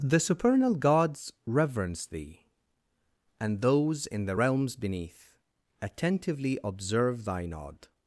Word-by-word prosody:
The 150 Hz, +4 st, +4 dB
supernal 240 Hz, +9 st, +3 dB
Gods 150 Hz, 0 st, +2 dB
reverence 115 Hz, -, -1 dB
thee, 80 Hz, 0 st, -13 dB, 0.9 s
and 105 Hz, -2 st, -3 dB
those 145 Hz, +4 st, +2 dB
in 105 Hz, -2 st, -5 dB
the 95 Hz, 0 st, -4 dB
realms 130 Hz, +2 st, +1 dB
beneath 90 Hz, -4 st, -8 dB, 0.4 s
attentively 165 Hz, -7 st, -2 dB
observe 110 Hz, +4 st, -1 dB
thy 90 Hz, -4 st, -4 dB
nod. 75 Hz, -4 st, -13 dB
125 Hz, 110 wpm, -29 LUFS, 95-150 Hz, 0.9 s, The